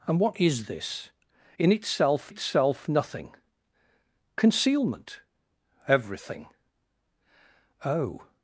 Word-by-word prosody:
And 160 +1 +2
what 215 0 +1
is 145 - +2
this? - - -7 0.5
in 180 +3 +5
itself 150 -9 0
itself, 135 +2 0
nothing! 150 -2 -2 1.0
concealment 270 - +2 0.7
everything 115 -8 -1 1.4
Oh! - - -3
165 Hz, 80 wpm, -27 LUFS, 140-220 Hz, 1.4 s, in